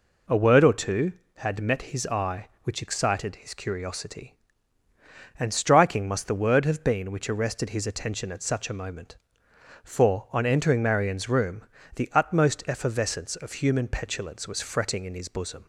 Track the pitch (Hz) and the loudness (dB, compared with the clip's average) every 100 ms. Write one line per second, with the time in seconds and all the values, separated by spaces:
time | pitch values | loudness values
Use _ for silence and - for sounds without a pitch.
0 | _ _ - 113 113 127 151 110 - 98 | _ _ -2 4 8 8 8 4 -2 0
1 | 170 - _ - 110 104 107 131 - 131 | -2 -4 _ -6 -6 -4 -2 -2 -4 -8
2 | - 110 95 92 - _ - - - - | -4 -2 -2 -6 -12 _ -8 -6 -8 -2
3 | 117 98 107 - - - - 90 90 - | 0 0 -4 -10 -16 -10 -6 -4 -6 -8
4 | - - - _ _ _ _ _ _ _ | -12 -14 -16 _ _ _ _ _ _ _
5 | - - - - 117 - - 147 175 104 | -20 -20 -20 -6 -4 -2 6 8 8 2
6 | 98 98 - 101 107 131 143 151 139 104 | -2 -4 -2 0 4 4 4 0 0 0
7 | 95 98 - 107 113 - 107 110 104 - | -4 -6 -4 -2 -2 -2 -4 -4 -4 -6
8 | 117 104 98 87 - 113 - 101 95 87 | -6 -6 -8 -8 -4 -4 -4 -8 -8 -12
9 | 92 - _ _ _ _ - - - - | -16 -20 _ _ _ _ -20 -20 -10 4
10 | 117 95 - 123 120 139 156 120 113 107 | 4 4 -2 -2 2 2 4 2 2 2
11 | 98 95 117 131 95 101 - - - - | 0 -4 0 0 0 -6 -16 -20 -16 -6
12 | 120 151 - 170 151 - - 123 127 117 | 0 2 2 2 2 2 -6 -4 -2 -2
13 | 107 - 87 - 127 - 139 131 117 - | -2 -4 -8 -12 -12 -2 0 0 -2 -4
14 | - - 92 - - 98 - - 104 98 | -6 -8 -8 -10 -10 -10 -4 -4 -2 -4
15 | 92 90 87 95 90 - | -6 -10 -8 -8 -8 -10